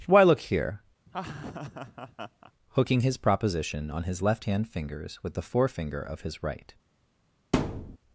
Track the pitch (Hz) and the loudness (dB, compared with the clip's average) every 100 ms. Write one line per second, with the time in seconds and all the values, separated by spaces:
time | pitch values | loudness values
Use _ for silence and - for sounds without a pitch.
0 | - 202 185 147 - 90 - 104 _ _ | 8 8 10 6 2 0 0 -6 _ _
1 | _ 180 185 - - - 123 131 127 - | _ -10 -10 -12 -12 -12 -12 -14 -16 -16
2 | 123 - 104 _ - _ _ - 127 127 | -18 -14 -16 _ -20 _ _ 0 2 2
3 | 127 127 - 98 110 85 - 78 76 78 | 2 2 2 2 2 0 -4 -6 -6 -4
4 | 90 90 98 110 - 98 110 87 73 73 | -4 0 0 0 -2 -2 -2 -6 -6 -8
5 | 82 - 117 - - 120 135 - 78 71 | -12 -10 -8 -8 -2 0 0 -2 -6 -6
6 | - 80 82 - 76 - - _ _ _ | -8 -8 -8 -6 -6 -8 -14 _ _ _
7 | _ _ _ _ _ - - - - - | _ _ _ _ _ 0 0 -8 -12 -18
8 | _ | _